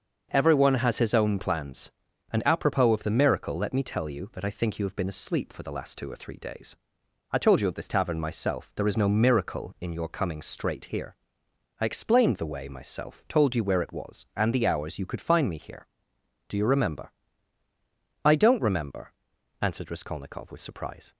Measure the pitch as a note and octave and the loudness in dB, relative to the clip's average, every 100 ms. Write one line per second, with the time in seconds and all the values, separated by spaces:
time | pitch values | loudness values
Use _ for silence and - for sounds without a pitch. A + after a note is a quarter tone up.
0 | _ _ _ C#3 D3+ D3 C#3 C3 B2 - | _ _ _ 2 4 6 6 4 2 2
1 | A2+ A#2 G#2+ G2+ - E2 C#2 C2+ - _ | 2 4 2 0 0 -2 -2 -4 -6 _
2 | _ _ _ A2+ C3 E3 D3 - B2 A2 | _ _ _ 0 0 2 2 4 4 4
3 | G#2+ A2+ C#3+ F#2+ - D2+ G2+ C3 C3+ - | 2 4 4 2 -2 -4 -2 -2 -2 -4
4 | D#2 C#2+ G2 - G2 - A2 - G2 - | -4 -6 -8 -4 -6 0 -2 0 -4 -2
5 | F#2 - - E3 - - D2+ C#2+ - - | -2 -2 -2 -2 -4 -10 -8 -8 -8 -8
6 | C#2 A#1+ - - - - - - _ _ | -8 -8 -10 -10 -10 -8 -10 -12 _ _
7 | _ _ _ B2 A3+ E3+ G2 - - G2+ | _ _ _ 2 4 4 2 -2 -2 0
8 | F2+ E2 D#2 - - C2 - - G#2 G#2 | 0 -2 -4 -2 -4 -4 -8 -2 0 2
9 | G2+ G#2 B2 A#2 - - G#1+ - F2+ E2 | 2 4 4 2 0 -8 -10 -8 -8 -4
10 | E2 - F2+ D2+ - - F#2 C#2+ - G#2 | -6 -4 -4 -4 -4 -2 -4 -4 -6 -6
11 | C2 _ _ _ _ _ _ _ A2+ - | -8 _ _ _ _ _ _ _ -2 -2
12 | - A#3+ G#3+ G2+ D#2+ C#2+ C#2 C2 - - | 4 4 4 0 -4 -6 -8 -10 -8 -8
13 | - - _ D#3 C#3+ B2 G2 F#2 E2 D#2+ | -8 -14 _ 2 4 2 2 2 0 -6
14 | - - - - A2 B2 G#2+ D#2 D#2 - | -8 -12 -10 -2 0 2 2 0 -2 -6
15 | F#2 - - E3+ B2 D#2 - - - _ | -4 -6 0 2 2 -4 -10 -16 -18 _
16 | _ _ _ _ _ G2+ G#2+ C#3 G2+ D2+ | _ _ _ _ _ 0 2 2 0 -4
17 | - _ _ _ _ _ _ _ _ _ | -12 _ _ _ _ _ _ _ _ _
18 | _ _ D3+ D#3 A3 B3+ A#2 F2+ C#2+ A1+ | _ _ 2 6 6 4 2 0 -2 -10
19 | - _ _ _ _ _ G2 - E2+ E2 | -16 _ _ _ _ _ -2 -2 -6 -6
20 | - D2+ C#2 - - C#2+ - - - - | -4 -8 -6 -12 -12 -10 -10 -8 -10 -8
21 | - | -18